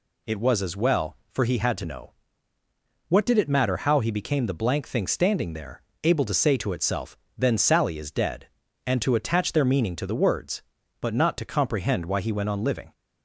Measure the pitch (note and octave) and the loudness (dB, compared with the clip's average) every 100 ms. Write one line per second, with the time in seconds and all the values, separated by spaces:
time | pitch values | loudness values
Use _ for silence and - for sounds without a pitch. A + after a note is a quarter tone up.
0 | _ _ - G#2+ A#2+ G#2+ F#2+ F#2+ B2 G#2+ | _ _ -6 0 2 2 0 0 0 2
1 | D#2 - _ - A#2+ A#2+ A#2+ G#2+ E2+ C2 | -2 -8 _ -2 0 2 0 -2 -6 -8
2 | A#1+ _ _ _ _ _ _ _ _ _ | -14 _ _ _ _ _ _ _ _ _
3 | _ F#3 G#3 A3 C#3+ C#3+ A2 F#2 D3 D3 | _ 2 4 2 4 2 2 0 2 2
4 | A2+ G#2 - C#3+ A2+ D#2+ A2+ D3 - B2 | 2 -2 -2 -2 -2 0 0 0 -2 -4
5 | F#2 - F#3 G3 F2+ D#2 C2+ - _ _ | -2 0 2 2 -2 -6 -10 -16 _ _
6 | D#3+ D#3+ A2+ F#2+ D3+ C3 G#2 F2 - E2+ | 2 2 2 2 2 2 0 -2 -2 -4
7 | B1+ - _ - B2+ A2+ - E3 A#2 D#2 | -6 -14 _ 0 2 2 2 2 2 -4
8 | D2+ - F#2+ B1 - _ _ _ - B2+ | -6 -2 -2 -4 -14 _ _ _ -2 0
9 | C3 A#2 - F3 - D#3 C3 C3+ G#2 E2+ | 2 0 2 -2 0 2 2 2 0 -4
10 | F#2 A#2+ F3+ E2 C#2+ - _ _ _ _ | -4 0 0 0 -6 -14 _ _ _ _
11 | A#2+ A2+ E3 - - - C3+ G#2+ F#2+ A2 | -4 0 0 -2 -4 -2 -2 -2 0 -2
12 | E2+ G2 G2 G#2 G2+ G2+ A#2+ E2+ - _ | 0 -2 -2 -2 -2 -2 -2 -4 -10 _
13 | _ _ | _ _